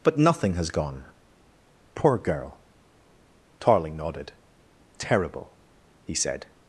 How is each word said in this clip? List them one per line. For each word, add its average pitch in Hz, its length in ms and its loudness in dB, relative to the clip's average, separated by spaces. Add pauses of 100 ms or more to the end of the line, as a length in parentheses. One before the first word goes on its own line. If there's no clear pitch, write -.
But 156 140 2
nothing 147 380 2
has 85 160 -2
gone. 69 340 -4 (880)
Poor 135 240 2
girl!" 76 460 -6 (960)
Tarling 80 380 4
nodded. 76 340 -8 (680)
"Terrible!" - 600 -2 (480)
he 85 80 -8
said. 69 320 -4 (220)